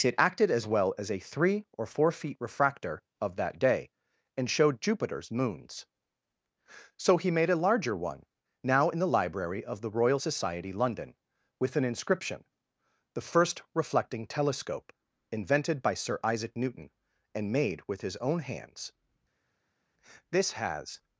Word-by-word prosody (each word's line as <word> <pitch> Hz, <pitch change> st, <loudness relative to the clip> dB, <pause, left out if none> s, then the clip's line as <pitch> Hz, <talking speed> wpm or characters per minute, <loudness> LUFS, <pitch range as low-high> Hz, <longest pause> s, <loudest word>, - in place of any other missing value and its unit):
It 125 Hz, -2 st, +3 dB
acted 185 Hz, +4 st, +5 dB
as 115 Hz, -2 st, +2 dB
well 105 Hz, -3 st, +2 dB
as 105 Hz, +1 st, -5 dB
a 95 Hz, -, -2 dB
three 185 Hz, -, +1 dB
or 115 Hz, -, -5 dB
four 150 Hz, +9 st, +3 dB
feet 155 Hz, -3 st, -8 dB
refractor 140 Hz, +4 st, 0 dB, 0.2 s
of -, -, -3 dB
that -, -, -3 dB
day, -, -, +3 dB, 0.4 s
and 130 Hz, -2 st, -2 dB
showed 150 Hz, -5 st, +4 dB
Jupiter's 215 Hz, 0 st, -2 dB
moons. 120 Hz, -3 st, -4 dB, 1.1 s
So 185 Hz, -, +6 dB
he 185 Hz, +2 st, 0 dB
made 165 Hz, +1 st, +4 dB
a 175 Hz, 0 st, +2 dB
larger 220 Hz, +6 st, +3 dB
one, 85 Hz, -6 st, -6 dB, 0.4 s
now 130 Hz, +2 st, +5 dB
in 165 Hz, -, -4 dB
the 185 Hz, +1 st, +1 dB
library 95 Hz, +1 st, 0 dB
of 100 Hz, -, -8 dB
the 115 Hz, -, -5 dB
Royal 120 Hz, +5 st, +4 dB
Society, 95 Hz, -, -2 dB
London, 105 Hz, -, -2 dB, 0.4 s
with 130 Hz, -, -1 dB
an 150 Hz, -, +3 dB
inscription: 120 Hz, -3 st, -1 dB, 0.7 s
"The -, -, -6 dB
first 175 Hz, +1 st, +3 dB
reflecting 125 Hz, -7 st, -1 dB
telescope, 145 Hz, -2 st, -2 dB, 0.4 s
invented 140 Hz, -, +1 dB
by -, -, +2 dB
Sir -, -, -3 dB
Isaac 115 Hz, 0 st, -1 dB
Newton, 120 Hz, -, -5 dB, 0.4 s
and 105 Hz, -1 st, -3 dB
made 145 Hz, +4 st, 0 dB
with 100 Hz, -, -5 dB
his 95 Hz, -, -4 dB
own 150 Hz, +8 st, 0 dB
hands." 130 Hz, -6 st, -9 dB, 1.4 s
This -, -, +3 dB
has -, -, -5 dB
130 Hz, 150 wpm, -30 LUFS, 110-160 Hz, 1.4 s, So